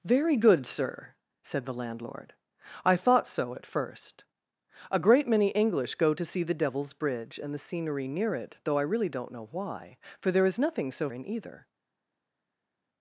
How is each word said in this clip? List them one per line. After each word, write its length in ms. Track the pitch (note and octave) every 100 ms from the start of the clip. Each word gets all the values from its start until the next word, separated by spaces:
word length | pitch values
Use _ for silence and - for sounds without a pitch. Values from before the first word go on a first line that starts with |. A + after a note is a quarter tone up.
"Very 320 | E3+ B3+ E4
good, 300 | C4+ A3 E3
sir!" 500 | C3 - C3 - - _ _ _
said 220 | - D3
the 80 | B2
landlord; 600 | B2 A#2+ A#2 A#2 - - _ _ _ - -
"I 120 | F#3
thought 320 | F3+ B3 B3 -
so 260 | - B2
at 100 | B2+
first. 580 | - D#3 C3 - - - _ _ _ _ _ - -
A 100 | F#3+
great 280 | F3+ C4 A#3+
many 220 | A3 G3+
English 460 | G#3+ A3 E3 B2
go 180 | - D#3+
to 120 | D3+
see 180 | E3+ F3+
the 100 | E3
Devil's 400 | D#3 D3+ C3 C#3+
Bridge 440 | - D3+ A#2+ A#2+ -
and 160 | C#3+
the 60 | D3
scenery 480 | - F3 D#3+ C#3+ C3
near 260 | D3+ A3
it, 240 | C#3 - -
though 140 | - C#3+
I 60 |
really 260 | D3 A3+ F#3
don't 220 | C3 A#2+
know 160 | A#2+ A2
why, 460 | D#3+ G3 G2 F2 A2 - -
for 120 | F#3
there 140 | F3+
is 120 | F#3+ F#3
nothing 340 | D#4 D#4+ C3+
so 160 | - D3
in 120 | B2 C3
either. 400 | A3+ - - _ _ _ _ _ _ _ _ _ _ _ _ _ _